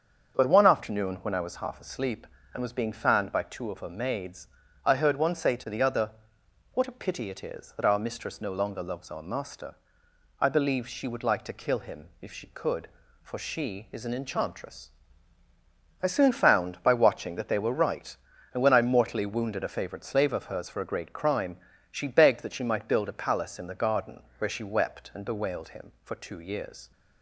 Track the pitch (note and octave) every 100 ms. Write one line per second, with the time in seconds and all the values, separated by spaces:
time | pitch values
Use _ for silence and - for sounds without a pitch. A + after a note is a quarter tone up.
0 | _ _ _ - C3 F#3 G#3 D3+ - G2+
1 | F#2+ F#2+ G#2+ F#2+ F2 - G2 - - -
2 | C3 G#2+ - - _ B2+ B2 B2+ A2 A2
3 | C3 A2 F#2+ F#2+ - - A#2 F#2+ F2+ F2+
4 | B2+ A2+ F#2 F2+ - _ _ _ - C3
5 | D3+ C#3 D#3+ F3 C#3+ B2 - G#2+ C3 B2
6 | G#2+ - _ _ _ _ _ - B3+ -
7 | - E3+ G2+ F#2+ E2+ - - - A2 G#2
8 | A2+ - G2+ - G#2+ F#2+ G2+ F#2+ F2 F2
9 | - D#2+ E2 B2 C#3 - C#2+ - _ _
10 | _ _ _ _ C#3 D3 C#3+ C3 A#2 -
11 | C3 A#2 A#2+ G#2 - - - B2 - D2+
12 | D2+ _ - - D3+ - D#3+ F2+ - _
13 | _ _ - A#2 - - C#3 G2 G#2 A#2+
14 | A#2 B2 C3+ F3 G2 - - - - _
15 | _ _ _ _ _ _ _ _ _ _
16 | F#3 - C#4 - D#3+ G2+ F2+ F2+ B2+ A#2+
17 | A2+ - F2 F2 - G#2 G#2+ C#3 D3+ D#2
18 | - - _ - _ B2+ C3+ B2+ A#2+ B2+
19 | A#2 A2+ G2+ A2 A2+ G2+ F#2+ - F#2 E2+
20 | - C3+ C#3+ G#2 - F#2+ F2 G#2 F#2 F#2
21 | E2 - D3+ C3 F#2 F2 _ _ _ -
22 | C#3+ C#3 D3+ A#2 G#2+ - B2 G#2+ - A#2+
23 | G2+ - - G#2 E2 - F2+ F#2 A2+ G#2+
24 | - - - _ G#2 - G#2 G#2+ - -
25 | - G2+ G2+ G#2+ G2+ F2 D#2+ - - _
26 | - A2 - F2+ E2+ G2+ - - - _
27 | _ _